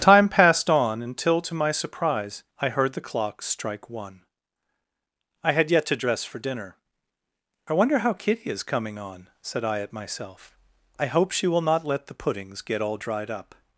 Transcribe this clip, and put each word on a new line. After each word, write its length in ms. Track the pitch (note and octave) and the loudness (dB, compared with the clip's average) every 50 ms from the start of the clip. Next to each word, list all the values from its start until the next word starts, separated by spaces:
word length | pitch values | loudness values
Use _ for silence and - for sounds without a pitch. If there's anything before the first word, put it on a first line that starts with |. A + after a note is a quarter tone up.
Time 280 | - F#3+ G3 G3+ G3+ G3 | 10 10 8 8 8 6
passed 380 | - - F#3 E3+ D#3+ - - | 6 8 8 8 8 6 2
on 360 | - D#3+ D3 B2+ A2+ A2 A#2 A#2+ | 4 4 4 4 2 0 -4 -6
until, 380 | A#2+ B2+ - - E3+ E3 E3+ | -8 -8 -2 2 2 2 2
to 120 | E3 - E3+ | 0 -4 -4
my 180 | D#3+ D3+ D3+ | -2 -2 -2
surprise, 720 | D3+ - - D#3 - - F3 D#3+ C#3 A2 G#2 G#2 - - _ _ _ - | -2 -2 -4 -6 -6 -4 -2 -2 0 -2 -4 -6 -12 -16 _ _ _ -4
I 100 | C#3+ C3 | -4 -2
heard 240 | G#2+ C#3 C3+ C3 C3 | 2 2 0 0 0
the 80 | - | -6
clock 420 | - - - A#2 A2 G#2 - - - | -12 -6 -4 -2 -2 -2 -6 -8 -8
strike 440 | - - - - A2+ G#2 G#2 - | -8 -6 -6 -4 -6 -6 -8 -12
one. 340 | - A#2 A2+ G2+ G2 F#2+ F#2 _ _ _ _ _ _ _ _ _ _ _ _ _ _ _ _ _ _ _ _ _ _ _ _ - | -14 -12 -12 -12 -12 -16 -20 _ _ _ _ _ _ _ _ _ _ _ _ _ _ _ _ _ _ _ _ _ _ _ _ -2
I 80 | E3 | 0
had 180 | C#3 D#3 D#3+ D3+ | 2 2 2 2
yet 160 | E3+ D#3+ D3 | 2 0 2
to 100 | - D3 | 0 -4
dress 280 | A#2 B2 B2 A2+ - - | -2 0 -2 -2 -2 -6
for 160 | - - A#2 | -10 -12 -10
dinner. 380 | A2+ C3+ C3 A#2 G2+ F#2 - _ _ _ _ _ _ _ _ _ _ _ _ _ _ _ _ _ _ | -8 -8 -8 -8 -10 -14 -18 _ _ _ _ _ _ _ _ _ _ _ _ _ _ _ _ _ _
"I 60 | - D#3 | -2 2
wonder 260 | E3+ G#3+ C4+ D4+ A#3 | 2 4 4 2 0
how 140 | G3+ A#3+ G3+ | 0 0 -2
Kitty 360 | - - G#3 A3+ A3+ - - | 0 -2 -2 -2 -2 -4 -8
is 140 | G#2+ G2 - | -8 -8 -6
coming 340 | - C#3+ A#2+ A2 G#2+ G#2 | -4 -4 -4 -4 -6 -10
on?" 300 | G#2 G2+ G2 F#2+ F2+ F#2 _ _ _ - | -10 -12 -12 -14 -16 -20 _ _ _ -14
said 200 | - - B2 A2+ | -8 -6 -4 -4
I 160 | A2 G#2+ G#2 | -2 -4 -4
at 120 | G2+ - - | -6 -8 -10
myself. 640 | A2 G#2 F#2+ - - A2 F#2+ F#2 - - - _ _ _ _ _ _ _ _ _ | -12 -10 -10 -10 -10 -10 -14 -14 -20 -20 -20 _ _ _ _ _ _ _ _ _
"I 100 | - D3 | -6 -6
hope 260 | B2+ B2 E3 F#3+ F#3 - | 0 2 2 2 2 0
she 160 | - - F3+ | -2 0 2
will 120 | E3 E3+ | 0 2
not 240 | E3 D#3 D#3+ E3 E3 | 2 2 0 0 0
let 220 | D3 C#3 C#3 _ | -2 -4 -4 _
the 80 | - - | -12 -18
puddings 460 | - - D3 A2+ G2+ G2 F#2+ G2 - | -4 -4 -2 -2 -2 -8 -12 -14 -16
get 200 | - - A2+ G#2+ | -6 -6 -4 -2
all 160 | G#2+ G#2+ A2 | -2 -4 -4
dried 320 | G#2+ - A#2+ A2 G#2+ G#2+ G#2+ | -6 -6 -6 -6 -6 -6 -6
up." 260 | A2+ G2 F#2 _ - _ _ _ _ | -8 -10 -10 _ -20 _ _ _ _